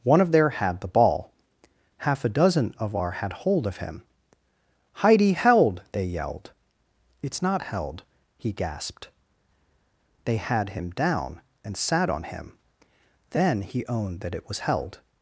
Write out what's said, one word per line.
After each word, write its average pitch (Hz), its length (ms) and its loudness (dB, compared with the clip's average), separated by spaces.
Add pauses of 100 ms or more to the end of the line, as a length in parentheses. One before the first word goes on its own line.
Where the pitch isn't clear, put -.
One 147 180 6
of 175 100 2
their 156 180 6
had 92 320 -2
the 95 60 -8
ball. 95 440 2 (680)
Half - 260 -2
a 123 40 0
dozen 151 500 2
of 107 160 -4
our 90 160 -2
had 98 220 -6
hold 180 340 -2
of 92 100 -6
him. - 260 -10 (880)
"Heidi 202 400 6
held!" 170 580 4
they 98 140 -2
yelled." 78 460 -6 (720)
It's - 200 -6
not 190 220 0
held," 82 400 -6 (340)
he 110 160 -4
gasped. - 560 -6 (1160)
They 117 120 0
had 107 340 -2
him 87 200 -8
down, 90 500 -4 (240)
and 104 100 -8
sat 170 340 -2
on 78 140 -4
him. - 340 -12 (720)
Then 151 320 0
he 117 240 -4
owned 101 340 -4
that 87 140 -6
it - 140 -10
was - 120 -8
held. 90 420 -4 (220)